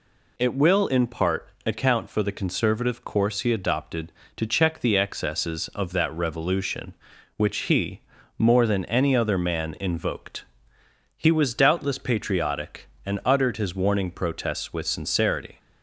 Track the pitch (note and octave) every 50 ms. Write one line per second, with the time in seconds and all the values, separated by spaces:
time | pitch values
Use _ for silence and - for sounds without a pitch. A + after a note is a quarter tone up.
0 | _ _ _ _ _ _ _ _ B2 B2 G#2 C3+ C#3+ E3 F#3+ G3+ G3 - C3 B2+
1 | B2 A#2+ - - G2 F2 E2 - - - _ _ _ A2+ A2 - - C3+ B2 A2+
2 | F2+ - - A2 G2+ G2 F#2+ - G2 F2+ - - - G#2+ A2 G#2+ A#2+ B2 A2+ -
3 | _ - - G#2 G2 G#2 - - - A#2+ A2+ G#2 F2+ F#2 D#2 D#2 - - - E2
4 | D#2+ D#2+ _ _ - - _ - A#2+ A2 - - D#3+ D#3+ D#3+ - - A#2+ G#2 F#2+
5 | G2 G2 - - - D2+ D2+ - - E2+ E2 D#2+ - - - G#2 G2 F2 F2 F2+
6 | E2 D2 D#2 E2 E2+ E2 D#2 E2+ D#2+ F2+ F#2+ G2 F#2+ - - - - F2+ - _
7 | - - - - - _ _ - G#2 G2+ - - - - E3 B2 F2 E2 G2+ -
8 | _ _ - - - _ _ - A2 A#2 A#2+ B2 A#2+ A2 G#2 F#2+ F2+ - A2+ B2+
9 | C#3 C#3+ C3+ B2 A2+ G#2 G2+ F2+ F2 F2 E2+ E2 D#2+ D#2+ D#2 - G2 F#2 E2+ D#2+
10 | D#2+ F2 D2 - _ - - - - _ _ _ _ _ _ _ _ _ _ _
11 | _ _ _ _ - D#3+ E3 D#3 D3+ B2 A#2 - C#3 C#3 E3 - - C#3 C3 -
12 | - - B2 G#2 - - G2 F2 D#2 D2 D2 C#2+ D2 - - - - - _ _
13 | - G2+ G2+ - - B2 C#3 C3+ C3+ B2+ A2 - G#2+ F2+ F2 F#2+ F#2 G2+ G2+ G2+
14 | F#2+ F2+ - - F#2 E2+ D#2+ - - D#2+ D2 - - - - E2 D#2 - - -
15 | D#2 - - - A2 G#2 E2+ D2 - - - _ _ _ _ _